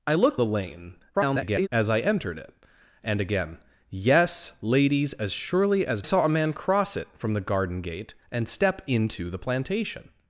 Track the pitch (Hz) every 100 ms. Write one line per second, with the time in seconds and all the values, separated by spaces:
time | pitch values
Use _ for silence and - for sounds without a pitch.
0 | - 160 247 - 113 104 92 80 87 -
1 | _ - 143 139 90 139 190 120 107 113
2 | 143 214 95 78 - _ _ _ _ _
3 | 110 104 98 98 80 82 _ _ _ 95
4 | 104 151 170 - - - 107 131 143 143
5 | 143 - 104 - - 180 202 196 - 110
6 | - 185 151 160 156 147 - 202 190 -
7 | - - 107 107 92 98 95 90 87 82
8 | 110 - _ 120 113 - 196 185 - 120
9 | 110 - 87 92 - 127 131 208 214 -
10 | - _